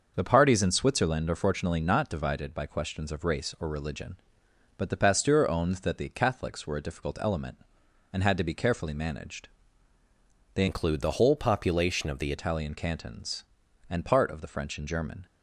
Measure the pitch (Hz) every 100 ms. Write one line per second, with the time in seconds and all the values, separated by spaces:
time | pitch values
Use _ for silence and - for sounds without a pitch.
0 | _ - 92 127 143 110 95 - 131 -
1 | 87 78 80 85 101 92 90 82 80 120
2 | 143 78 73 71 73 76 71 - 73 -
3 | 78 76 85 71 - - 82 73 73 69
4 | - 92 _ _ _ _ _ - 95 -
5 | 101 98 - 151 131 82 85 95 87 82
6 | 71 - - - - - - 73 82 -
7 | 73 - 107 87 64 - _ _ _ _
8 | _ 95 101 92 82 76 85 - 80 73
9 | 80 73 87 - - _ _ _ _ _
10 | _ _ _ _ _ - 95 - 82 76
11 | 80 - 120 147 120 101 92 85 87 -
12 | 80 71 73 71 87 80 76 78 85 80
13 | - 55 - - - _ _ _ - 87
14 | - 131 - 80 82 - 71 - 73 82
15 | 80 98 92 _